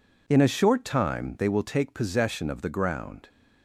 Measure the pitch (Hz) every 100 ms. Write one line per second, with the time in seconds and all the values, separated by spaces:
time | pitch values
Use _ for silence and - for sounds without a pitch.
0 | _ _ _ 143 139 - 202 254 - 139
1 | 87 62 64 62 101 101 101 139 143 -
2 | 107 104 113 - 78 67 90 73 95 71
3 | 52 52 - _ _ _